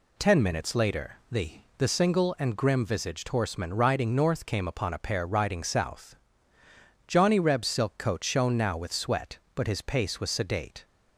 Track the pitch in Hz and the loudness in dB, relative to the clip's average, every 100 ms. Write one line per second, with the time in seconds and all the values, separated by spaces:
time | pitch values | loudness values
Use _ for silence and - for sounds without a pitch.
0 | _ _ 196 190 95 82 - 123 110 82 | _ _ 4 6 4 0 -2 0 0 0
1 | - - _ 117 80 - _ - 135 - | -8 -16 _ -4 -4 -8 _ -2 -2 2
2 | 180 175 180 - 135 107 135 131 107 104 | 2 4 0 0 -2 0 2 2 0 -2
3 | 90 78 - 123 110 - 82 101 123 135 | -4 -8 -4 -2 -2 -4 -4 2 2 2
4 | 117 127 156 160 - 107 90 - 95 80 | 0 2 2 0 -4 -4 -4 -4 -6 -4
5 | - 98 87 104 104 87 - 127 67 - | -4 -4 0 0 0 -2 -2 -2 -2 -8
6 | - - _ _ _ _ - - - _ | -20 -20 _ _ _ _ -20 -20 -20 _
7 | _ 175 202 214 160 135 - - 107 - | _ 4 6 4 4 2 0 -2 -2 -2
8 | 117 85 - 139 127 120 107 82 87 - | -2 -2 -2 0 2 2 0 -2 -6 -6
9 | - 104 - - _ - 101 98 - 139 | -2 -2 -4 -16 _ -4 -2 -2 -2 -2
10 | 98 - 98 - 95 101 - - - _ | -2 -4 -4 -2 -2 -4 -4 -16 -20 _
11 | _ | _